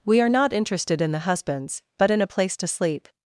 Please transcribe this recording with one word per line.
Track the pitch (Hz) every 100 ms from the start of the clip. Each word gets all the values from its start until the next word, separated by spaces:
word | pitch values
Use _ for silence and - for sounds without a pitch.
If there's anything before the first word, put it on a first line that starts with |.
We | - 226
are | 240
not | 254 277
interested | 208 214 185 - 160
in | 160
the | 156
husbands, | 170 180 - 139 135 - _ -
but | 196
in | 214
a |
place | 196 - 190 -
to | 175
sleep." | - 170 147 _ _